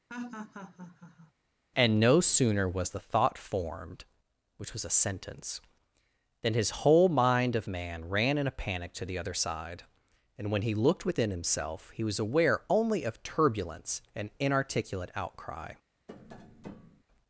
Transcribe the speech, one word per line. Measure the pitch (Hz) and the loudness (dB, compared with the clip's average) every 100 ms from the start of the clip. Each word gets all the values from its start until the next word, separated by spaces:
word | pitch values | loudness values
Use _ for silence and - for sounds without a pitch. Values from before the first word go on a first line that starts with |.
| _ 247 240 220 208 208 185 - 175 - 170 - - _ _ _ _ - | _ -10 -10 -10 -14 -14 -16 -16 -18 -18 -20 -20 -20 _ _ _ _ 2
And | 120 107 | 4 6
no | 113 156 | 8 6
sooner | 180 - 120 101 95 | 6 4 4 4 0
was | 92 90 | 0 -4
the | 95 | -6
thought | - 110 123 - | 0 2 2 0
formed | - 101 85 85 87 - - _ _ _ _ _ | -4 -4 -4 -8 -12 -16 -20 _ _ _ _ _
(which | 104 | -12
was | 104 | -10
a | 85 | -2
sentence) | - 107 95 - - - - _ _ _ _ _ _ _ _ | 0 0 -4 -10 -12 -12 -14 _ _ _ _ _ _ _ _
than | 113 | 0
his | 110 104 | 0 0
whole | - - 160 185 | 2 6 8 6
mind | 139 123 123 123 117 | 4 4 4 2 -2
of | 104 | -4
man | 90 87 85 82 | -6 -6 -8 -2
ran | 101 123 147 | 0 2 2
in | 139 | -2
a | - | -4
panic | 107 92 85 | -6 -6 -8
to | - 90 | -8 -6
the | 90 | -4
other | 90 | -4
side: | 85 87 80 80 87 - _ _ _ _ - | -4 -4 -4 -8 -12 -18 _ _ _ _ -8
and | 104 | -2
when | 104 | 0
he | 113 | 0
looked | 104 123 190 185 | 2 2 2 -2
within | 156 110 | 0 0
himself, | 90 85 - 76 80 - | -2 -4 -4 -4 -8 -12
he | - | -6
was | 110 104 | -4 -2
aware | 107 147 160 107 - | 0 2 4 2 2
only | 196 226 208 | 0 2 0
of | 117 - | -2 -6
turbulence | - - 151 104 87 80 - - _ | -8 2 2 2 -6 -8 -10 -10 _
and | 113 104 _ | -10 -10 _
inarticulate | 139 139 135 120 - 95 90 | 0 0 0 -4 -4 -8 -6
outcry. | - 92 - - 80 80 - _ _ - - - - - - - - - _ _ _ | -8 -8 -10 -12 -10 -12 -16 _ _ -20 -20 -18 -20 -20 -18 -18 -18 -20 _ _ _